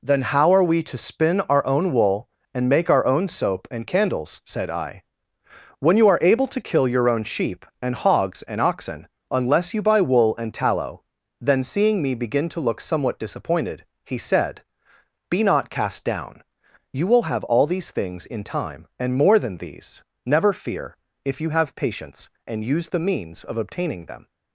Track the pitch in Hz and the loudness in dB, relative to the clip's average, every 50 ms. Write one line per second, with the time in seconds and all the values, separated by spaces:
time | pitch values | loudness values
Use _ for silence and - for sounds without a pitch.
0 | - 127 143 135 127 - 147 143 151 170 185 196 185 165 165 165 156 - - 120 | 2 2 0 0 2 0 2 4 6 6 6 6 4 4 2 0 0 -4 -8 -8
1 | - - - _ 156 160 180 202 - - 143 143 - 131 135 147 185 180 139 120 | -8 -10 -2 _ 2 2 2 0 2 2 2 2 2 2 0 0 0 2 2 2
2 | 107 98 95 104 110 _ _ _ _ _ _ 127 123 123 135 160 175 - 151 135 | 4 2 2 -2 -4 _ _ _ _ _ _ -2 2 4 4 2 4 4 4 4
3 | 98 120 131 156 196 180 - - 113 101 95 92 - - 127 117 117 - - 190 | 4 2 2 2 0 -2 -4 -2 -2 -2 -2 -4 -6 -10 -10 -10 -6 -2 0 0
4 | 214 180 120 82 78 - - - _ - - 120 95 82 82 85 80 71 - 98 | 0 0 -2 -4 -6 -8 -12 -16 _ -10 -6 -6 -6 -4 -4 -6 -6 -6 -10 -16
5 | _ _ _ _ _ _ _ _ _ _ - - - - _ _ 135 156 190 220 | _ _ _ _ _ _ _ _ _ _ -20 -20 -20 -20 _ _ 2 4 6 6
6 | 226 208 180 151 160 180 220 226 269 - - 254 - - - 156 131 127 120 127 | 6 6 6 6 4 4 4 4 2 -2 -2 -8 -6 0 2 2 2 4 2 4
7 | 120 120 117 113 107 - - - 190 117 90 - - _ _ _ - 127 123 - | 4 4 2 2 -2 -4 -4 -4 -4 -4 -4 -8 -14 _ _ _ -6 -6 -6 0
8 | - 196 175 117 98 98 - - - - 107 104 123 170 175 - - - 80 76 | 2 4 4 4 2 0 -4 -10 -12 -8 -4 0 0 0 -2 -2 -8 -10 -10 -10
9 | 87 _ _ _ _ _ 127 127 127 123 143 165 175 - - 214 185 214 214 214 | -14 _ _ _ _ _ -2 -2 2 2 2 2 0 -2 -6 -2 0 2 2 2
10 | 180 131 131 123 113 110 107 - 117 110 - - 139 120 101 87 71 65 80 - | 2 4 4 4 4 4 0 -2 -6 -8 -6 -2 -2 0 0 0 -2 -6 -8 -14
11 | _ _ _ _ _ _ _ _ 120 135 139 131 127 - - 202 208 214 220 190 | _ _ _ _ _ _ _ _ 0 2 2 2 0 -2 0 0 2 2 2 0
12 | 147 135 127 117 120 107 120 139 160 170 - 170 143 120 110 - - - 165 151 | -2 -2 -2 -4 -4 -2 -2 -2 -2 -2 -4 -2 -2 -2 -2 -2 -4 -4 -2 0
13 | 139 123 - _ 113 104 - 110 - - 170 170 123 92 80 - _ _ _ _ | 0 -2 -4 _ -10 -10 -10 -12 -4 -2 -2 -2 -2 -4 -8 -10 _ _ _ _
14 | _ - 131 117 - - 196 165 107 73 - - _ _ _ _ _ _ _ _ | _ -8 -6 -6 -2 2 2 2 2 0 -6 -12 _ _ _ _ _ _ _ _
15 | _ _ _ _ _ _ 170 196 220 202 160 139 - - - 143 110 98 - - | _ _ _ _ _ _ -2 0 2 2 2 2 0 -2 -4 -4 -2 -2 -4 -4
16 | _ 120 107 87 69 - - - _ _ _ _ _ _ _ _ _ _ - 131 | _ -4 -4 -4 -6 -10 -16 -20 _ _ _ _ _ _ _ _ _ _ -4 -4
17 | 165 196 233 247 190 160 131 107 - - 117 123 143 151 180 190 170 - - 120 | 0 2 2 2 2 0 -4 -4 0 2 4 4 4 2 0 -4 -4 -6 -4 -4
18 | 101 92 90 90 - - 127 107 101 - - 151 113 80 71 67 85 _ _ _ | -4 -4 -6 -10 -10 -8 -8 -8 -8 -6 -6 -6 -6 -6 -10 -14 -18 _ _ _
19 | 127 127 127 131 147 185 220 202 139 110 92 85 92 80 78 82 - - - - | -4 -2 2 2 4 4 4 4 2 -2 -6 -8 -10 -12 -12 -14 -16 -18 -18 -20
20 | _ _ _ _ _ 123 143 156 170 208 185 - - 131 98 80 71 67 - _ | _ _ _ _ _ 0 0 2 2 2 0 -2 -6 -6 -6 -6 -8 -10 -14 _
21 | _ _ _ _ _ 135 135 - 156 160 151 165 160 - _ - 156 120 98 - | _ _ _ _ _ -6 -4 -4 -4 -2 0 0 0 -2 _ -4 -4 -4 -4 -6
22 | - - - - - - _ _ _ - 117 110 107 117 143 170 170 - - 165 | -12 -12 -14 -18 -20 -20 _ _ _ -8 -6 -6 -2 -2 -2 -2 -2 -4 -4 -2
23 | 165 196 185 117 87 82 85 - - - - 113 107 - - - 180 165 107 87 | -2 -2 -2 -4 -6 -8 -12 -14 -10 -6 -6 -6 -6 -6 -6 -6 -4 -4 -6 -8
24 | 85 - 65 57 - _ _ _ _ _ | -10 -12 -14 -16 -16 _ _ _ _ _